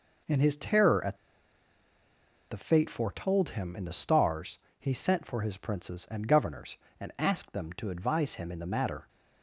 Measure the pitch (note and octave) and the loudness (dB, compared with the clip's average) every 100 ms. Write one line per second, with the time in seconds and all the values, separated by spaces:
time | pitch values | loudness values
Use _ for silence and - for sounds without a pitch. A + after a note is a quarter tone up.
0 | _ _ - C#3+ D3 C#3+ - G#3+ G3 G2+ | _ _ -2 4 4 2 2 4 6 6
1 | G2 - _ _ _ _ _ _ _ _ | 2 -6 _ _ _ _ _ _ _ _
2 | _ _ _ _ _ G#2 - D#3+ - - | _ _ _ _ _ -12 2 2 2 -2
3 | A2 - - G3 F3+ A2+ F2+ F2+ F2 - | -4 -2 0 0 0 -2 -4 -4 -4 -4
4 | - D#3 F#2 D#2 F2 - _ _ C#3 B2+ | 2 4 4 0 -8 -14 _ _ -2 2
5 | - F3+ - A#2+ G#2+ F#2+ - F#2+ - F2 | 2 2 0 -4 -4 -4 -6 -4 -4 -6
6 | - G#2+ A2 D3+ G2+ D2+ - - _ _ | -6 -6 4 4 4 -8 -12 -16 _ _
7 | F#2 - E3 F#3 - G2 E2 - A2 F2 | -12 -2 -2 -2 -4 -6 -6 -6 -6 -4
8 | A2 D#3 D3 - E2+ F2 E2+ A2+ B2 D2+ | -2 0 0 -2 -6 -6 -4 -2 -2 -4
9 | - _ _ _ | -12 _ _ _